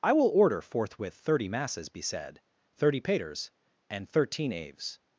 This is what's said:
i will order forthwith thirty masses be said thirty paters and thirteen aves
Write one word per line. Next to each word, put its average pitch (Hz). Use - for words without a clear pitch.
i 214
will 294
order 156
forthwith 104
thirty 139
masses 107
be 85
said 76
thirty 143
paters 92
and 101
thirteen 143
aves 78